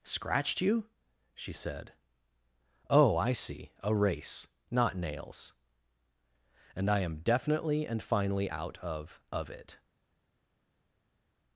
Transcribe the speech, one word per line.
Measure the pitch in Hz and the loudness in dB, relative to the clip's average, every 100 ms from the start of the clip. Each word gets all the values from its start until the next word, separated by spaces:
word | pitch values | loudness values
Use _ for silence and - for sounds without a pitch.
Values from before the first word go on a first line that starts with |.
"Scratched | - - - 131 - - | -4 -4 0 0 0 0
you?" | 190 233 - _ _ _ _ | 2 0 -2 _ _ _ _
she | - - | -14 -10
said. | 85 80 73 80 - _ _ _ _ _ _ _ _ - | -6 -6 -6 -12 -20 _ _ _ _ _ _ _ _ 4
"Oh, | 139 127 82 | 6 8 6
I | 107 | 2
see, | 127 - - 82 _ | 0 -4 -8 -12 _
a | 104 | 0
race: | 107 101 73 - - - _ _ | 4 4 2 -4 -6 -8 _ _
not | 123 117 92 | 0 2 0
nails." | 85 73 - - - _ _ _ _ _ _ _ _ _ _ _ - | -4 -4 -10 -12 -14 _ _ _ _ _ _ _ _ _ _ _ -12
"And | - 98 | -2 2
I | 104 | 2
am | 87 78 | 2 0
definitely | 80 123 - 151 160 151 | 2 2 2 0 0 -2
and | 151 117 | -2 -4
finally | - 107 101 98 98 | 0 0 2 0 -2
out | 78 85 - | -4 -6 -6
of | 87 78 80 - _ | -6 -6 -8 -16 _
of | 80 78 | -6 -6
it." | - - - _ _ _ _ _ _ _ _ _ _ _ _ _ _ _ _ _ | -12 -16 -20 _ _ _ _ _ _ _ _ _ _ _ _ _ _ _ _ _